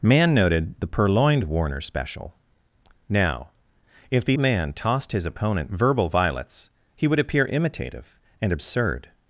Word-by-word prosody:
Mann 150 +9 +6
noted 85 - +2
the - - -4
purloined 120 +7 +3
Warner 75 -3 -3
special. 85 +1 -8 0.7
Now 95 -7 0 0.6
if 125 -2 +1
the 135 0 +3
Man 110 - +1
tossed 120 - -2
his 95 -5 -2
opponent 105 +2 -3
verbal 115 0 +2
violets 85 -7 -1 0.2
he 155 - 0
would 155 0 +2
appear 145 -2 +2
imitative 150 +3 -4 0.2
and - - 0
absurd. - - -2
110 Hz, 135 wpm, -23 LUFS, 85-135 Hz, 0.7 s, Mann